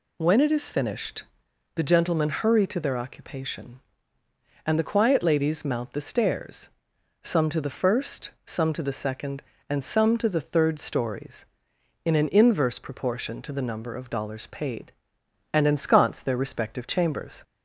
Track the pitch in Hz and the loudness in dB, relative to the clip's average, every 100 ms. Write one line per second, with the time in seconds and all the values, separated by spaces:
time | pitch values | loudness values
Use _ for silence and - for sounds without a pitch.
0 | _ _ 165 220 294 302 - 151 120 110 | _ _ 4 6 4 2 0 -2 -2 -4
1 | - - - _ _ _ _ - 147 170 | -8 -10 -12 _ _ _ _ -4 2 2
2 | 170 165 151 143 220 226 190 175 143 123 | 4 0 0 0 2 4 2 0 -2 -4
3 | 123 - - 135 135 - 107 127 _ _ | -6 -12 -12 -10 -8 -10 -12 -18 _ _
4 | _ _ _ _ _ _ - 160 156 202 | _ _ _ _ _ _ -2 0 2 2
5 | 233 277 165 147 143 156 143 120 123 147 | 4 4 2 2 0 -2 -4 -4 -4 -6
6 | - - 208 107 - - - _ _ _ | -2 0 0 -2 -6 -12 -12 _ _ _
7 | _ _ - 170 156 156 139 - 185 233 | _ _ -2 0 0 -2 -4 0 2 2
8 | 277 - - _ - - 160 151 139 131 | -2 -6 -8 _ -8 -2 0 0 -4 -4
9 | 139 131 139 139 _ _ _ 147 - 220 | -4 -4 -8 -8 _ _ _ -4 0 2
10 | 220 226 220 175 - 165 160 156 - 139 | 4 2 0 -2 0 2 2 0 -2 -2
11 | 117 101 - - - _ _ _ _ _ | -2 -6 -10 -18 -20 _ _ _ _ _
12 | 170 160 151 202 240 180 127 - - 131 | 0 2 4 6 6 4 0 -2 -12 -6
13 | 123 120 - 117 - 139 127 110 117 120 | -4 -4 -6 -8 -6 -4 -4 -4 -6 -10
14 | 123 117 107 110 - - 147 117 - _ | -6 -6 -6 -8 -12 -6 -6 -6 -10 _
15 | _ _ _ _ _ 151 147 147 - 214 | _ _ _ _ _ 2 4 2 4 6
16 | 117 - - 123 135 - 107 123 - - | 6 0 -4 -2 -2 -4 -6 -6 -4 0
17 | 160 123 90 - - _ | 0 -2 -8 -16 -20 _